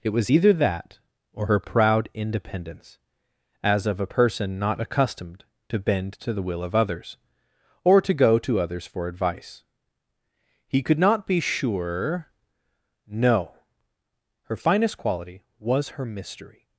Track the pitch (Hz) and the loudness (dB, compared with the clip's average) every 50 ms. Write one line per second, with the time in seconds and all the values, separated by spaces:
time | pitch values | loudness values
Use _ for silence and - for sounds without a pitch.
0 | _ 110 104 117 107 - 135 165 175 208 190 160 151 101 85 85 - _ - _ | _ 0 0 0 2 4 4 6 6 4 4 4 2 0 0 -2 -8 _ -20 _
1 | _ _ _ _ _ _ _ 110 107 104 107 101 - - - 120 110 110 110 110 | _ _ _ _ _ _ _ -6 0 2 0 0 0 0 2 4 4 4 4 2
2 | 110 - _ 110 107 110 107 101 _ - - 92 85 82 85 - _ - - _ | 0 -4 _ -6 -6 -4 -4 -4 _ -6 -10 -8 -8 -10 -12 -14 _ -20 -20 _
3 | _ _ _ _ _ _ _ _ _ _ _ _ - 104 104 104 95 107 98 92 | _ _ _ _ _ _ _ _ _ _ _ _ 0 0 0 2 0 -2 -2 -2
4 | 98 - - - 123 117 - - 104 98 95 92 104 104 104 - 117 - - 139 | -4 -2 2 2 2 2 2 -2 -6 -6 -4 -2 -2 -2 -2 -2 -6 -4 0 0
5 | 135 - - - - 85 85 - _ _ _ _ _ _ - 104 98 - 101 95 | 0 0 -2 -12 -14 -14 -14 -18 _ _ _ _ _ _ -6 -2 0 0 0 0
6 | 92 95 - _ - 123 107 98 92 90 85 87 90 90 98 110 110 98 87 82 | -2 -6 -10 _ -6 -4 -4 -4 -4 -4 -4 -4 -6 0 0 0 2 2 -2 -8
7 | - - - _ _ _ _ _ _ _ _ _ _ _ _ _ _ 180 190 196 | -8 -18 -20 _ _ _ _ _ _ _ _ _ _ _ _ _ _ 6 6 6
8 | 190 - 180 131 135 113 113 117 - - 117 98 87 82 90 87 - - _ 95 | 6 2 2 4 6 6 6 4 2 0 0 0 0 -2 -4 -10 -10 -8 _ -6
9 | 87 87 87 92 95 87 87 - - - - - _ _ _ _ _ _ _ _ | -6 -6 -4 -2 -2 -2 -2 -4 -14 -20 -20 -20 _ _ _ _ _ _ _ _
10 | _ _ _ _ _ _ _ _ _ _ _ _ _ _ - 139 131 - 151 147 | _ _ _ _ _ _ _ _ _ _ _ _ _ _ -2 -2 2 2 2 2
11 | 180 196 226 214 - - 185 175 - - - - - 120 104 92 87 87 87 90 | 4 2 2 0 0 -2 -2 -2 0 -2 -4 -2 -2 -2 -2 -2 -2 -4 -4 -2
12 | 101 143 175 180 160 _ _ _ _ _ _ _ _ _ _ _ _ _ _ _ | -2 -4 -4 -6 -8 _ _ _ _ _ _ _ _ _ _ _ _ _ _ _
13 | _ 104 104 110 123 123 117 98 85 - - _ _ _ _ _ _ _ _ _ | _ -10 -4 2 2 4 4 2 0 -4 -12 _ _ _ _ _ _ _ _ _
14 | _ _ _ _ _ _ _ _ _ _ 117 - - 160 185 214 226 214 - - | _ _ _ _ _ _ _ _ _ _ -8 -2 0 0 2 2 0 -2 -4 -4
15 | - 110 95 87 87 90 90 98 _ _ _ _ 107 113 127 139 143 - - - | -4 -4 -4 -4 -6 -12 -16 -18 _ _ _ _ -2 0 0 0 0 -4 -8 -10
16 | 131 117 107 101 95 - - - - 98 101 _ _ _ _ | -8 -8 -8 -8 -10 -12 -14 -16 -18 -20 -20 _ _ _ _